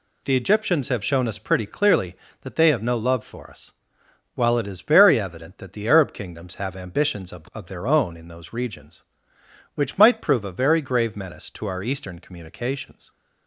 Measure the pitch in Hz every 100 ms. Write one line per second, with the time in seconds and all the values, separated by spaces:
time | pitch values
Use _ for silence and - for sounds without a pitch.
0 | _ _ - 131 120 214 - 160 127 120
1 | - 135 120 - - 151 104 - 208 151
2 | 90 - - _ 127 - 160 117 117 120
3 | 117 127 - 82 71 - - _ _ _
4 | _ _ _ - 120 120 101 95 - 160
5 | 202 123 98 82 85 - 95 107 107 156
6 | 131 - 95 82 92 - 98 92 92 107
7 | 143 104 92 87 80 110 90 92 101 151
8 | 92 82 85 85 85 117 123 - 73 -
9 | _ _ _ _ _ - _ - 139 -
10 | 220 - - 127 101 90 135 160 135 127
11 | 117 101 95 82 - - 107 92 107 139
12 | - 87 - 90 80 - 120 139 - -
13 | - _ _ _